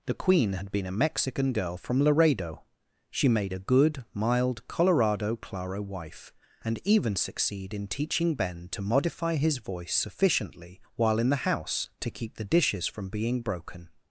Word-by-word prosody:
The - - -1
queen 170 - +3
had 95 +1 -6
been 100 -2 -2
a - - -5
Mexican 135 +2 +1
girl 90 -6 -2
from 125 +8 0
Laredo. 145 - +3 0.5
She - - +2
made 105 -6 +1
a 95 - -5
good, 135 +7 +3
mild, 125 +3 0
Colorado 110 - +2
claro 95 -3 -7
wife, 95 -6 -9 0.3
and 115 0 -2
even 200 - +3
succeed 95 +1 -1
in 100 -1 -5
teaching 155 - 0
Ben 90 - -4
to 95 - -5
modify 160 - 0
his 150 -2 +1
voice 90 -6 -6
sufficiently 95 - 0
while 110 -1 +2
in 120 +2 +2
the 140 -1 0
house - - -1
to - - -3
keep 115 -1 -9
the 110 - -6
dishes 105 - +2
from 100 -3 -7
being 115 +5 -2
broken. 90 -5 -7
110 Hz, 165 wpm, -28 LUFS, 95-140 Hz, 0.5 s, queen